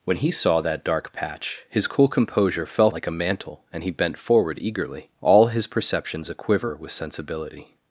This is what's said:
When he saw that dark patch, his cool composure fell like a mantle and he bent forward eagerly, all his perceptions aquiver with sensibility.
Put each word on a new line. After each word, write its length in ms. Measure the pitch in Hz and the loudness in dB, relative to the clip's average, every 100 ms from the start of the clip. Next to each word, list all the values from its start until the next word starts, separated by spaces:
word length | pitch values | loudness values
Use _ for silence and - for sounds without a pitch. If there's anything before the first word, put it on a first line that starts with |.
When 140 | - 90 | -2 -2
he 140 | 151 | 0
saw 300 | - 92 82 | 0 2 2
that 220 | 80 76 | 0 -4
dark 300 | - 80 - | -2 -2 -4
patch, 480 | - 80 76 - - - | -10 -8 -8 -12 -14 -4
his 180 | 113 - | -2 0
cool 200 | - 139 | 4 4
composure 580 | 127 113 - 98 85 | 4 0 2 2 0
fell 240 | 78 - 107 | -4 2 2
like 160 | 82 82 | 2 -6
a 40 | |
mantle 520 | 82 87 95 - 76 _ | -2 -2 -2 -6 -16 _
and 100 | 82 | -6
he 80 | 90 | -6
bent 260 | 80 87 76 | -2 -2 -2
forward 420 | - 117 82 76 | 4 4 4 -4
eagerly, 460 | 110 104 78 69 - _ | -4 -4 -6 -8 -16 _
all 260 | - 104 117 | 6 8 6
his 180 | 113 | 2
perceptions 640 | - - - 85 - 80 78 | -2 -4 -2 -4 -4 -8 -8
aquiver 460 | - - 101 120 | -8 0 0 0
with 160 | 76 78 | -8 -4
sensibility. 760 | - 78 - 78 80 76 - - _ _ | -4 -4 -8 -8 -8 -8 -12 -20 _ _